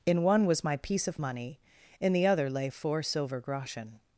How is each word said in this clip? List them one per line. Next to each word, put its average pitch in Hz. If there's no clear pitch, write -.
In 175
one 202
was 165
my 147
piece 196
of 170
money, 127
in 185
the 180
other 165
lay 135
four 151
silver 135
groschen. 120